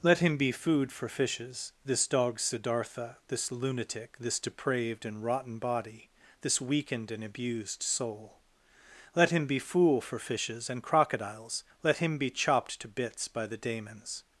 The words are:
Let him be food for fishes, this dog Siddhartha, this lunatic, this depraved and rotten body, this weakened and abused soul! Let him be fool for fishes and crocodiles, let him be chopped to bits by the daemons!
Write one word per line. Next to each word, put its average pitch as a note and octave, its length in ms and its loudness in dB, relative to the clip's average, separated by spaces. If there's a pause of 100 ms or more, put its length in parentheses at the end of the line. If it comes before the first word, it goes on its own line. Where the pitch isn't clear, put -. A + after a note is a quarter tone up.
Let E3+ 140 8
him E3 180 4
be C3 160 2
food C#3+ 400 2
for - 160 -6
fishes, B2 640 -4 (120)
this C3 220 2
dog B2 320 2
Siddhartha, A#2 760 -2 (100)
this - 240 -4
lunatic, B2 680 -4
this A#2+ 200 -2
depraved A#2+ 680 -2
and G#2+ 180 -6
rotten A#2+ 360 -2
body, A2+ 500 -4 (320)
this - 180 2
weakened B2+ 520 -2
and A2 120 -8
abused A2 600 -6
soul! A2 560 -4 (760)
Let E3+ 160 6
him E3+ 160 2
be C3+ 140 0
fool D#3+ 420 6
for - 160 -8
fishes A#2 540 -4
and B2 100 -6
crocodiles, A2 840 2 (200)
let D3+ 140 4
him D#3+ 200 0
be C3+ 140 0
chopped - 500 2
to - 60 -12
bits A#2 400 -4
by A2+ 180 -4
the G#2+ 120 -8
daemons! A2 680 -8 (160)